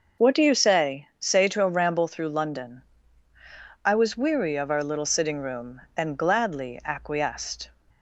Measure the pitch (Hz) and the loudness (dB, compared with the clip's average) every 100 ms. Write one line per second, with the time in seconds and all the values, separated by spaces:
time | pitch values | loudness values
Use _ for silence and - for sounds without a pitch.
0 | _ _ 240 269 302 254 220 185 147 139 | _ _ 4 6 4 4 4 4 2 -4
1 | - _ - 190 196 208 190 180 175 170 | -16 _ 0 2 4 2 0 2 0 0
2 | 165 - 160 151 156 139 123 123 _ _ | -2 -4 -4 -2 -4 -6 -12 -16 _ _
3 | _ _ _ _ - - - - 196 214 | _ _ _ _ -20 -20 -20 -4 0 2
4 | 226 226 294 302 170 143 139 147 147 151 | 2 2 0 0 0 -2 0 -2 -2 -4
5 | 147 - 156 147 135 123 123 127 - - | -2 -2 -2 -2 -6 -8 -10 -16 -10 -6
6 | 160 139 165 214 226 147 127 120 151 143 | -4 -2 0 2 0 -6 -10 -10 -8 -10
7 | - 147 143 - - - - _ _ _ | -6 -4 -4 -6 -12 -12 -16 _ _ _